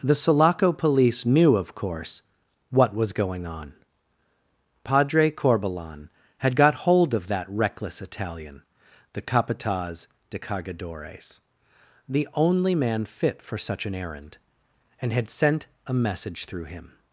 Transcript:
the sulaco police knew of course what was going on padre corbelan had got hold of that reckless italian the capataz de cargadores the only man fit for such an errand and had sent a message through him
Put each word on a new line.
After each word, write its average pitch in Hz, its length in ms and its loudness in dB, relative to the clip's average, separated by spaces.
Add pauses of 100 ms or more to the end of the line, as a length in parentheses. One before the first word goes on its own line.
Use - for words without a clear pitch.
the 139 120 4
sulaco 165 580 4
police 135 540 2
knew 143 280 8
of 92 200 -2
course 82 480 -6 (480)
what 123 240 4
was 107 180 -2
going 92 320 -2
on 80 280 -10 (1080)
padre 143 460 2
corbelan 90 800 -2 (280)
had 131 180 -2
got 147 180 4
hold 175 400 2
of 92 140 -4
that 95 200 -4
reckless 101 540 -4
italian 82 640 -10 (500)
the 104 80 -6
capataz 95 840 -2 (240)
de 104 80 -8
cargadores 85 1000 -10 (680)
the 139 280 -2
only 180 420 2
man 113 280 0
fit - 380 -4
for - 140 -8
such - 280 -6
an 101 80 -6
errand 78 440 -10 (640)
and 120 100 -2
had 113 180 -2
sent 151 380 0 (180)
a 127 80 -6
message 104 520 -2
through 85 200 -8
him 73 280 -14 (200)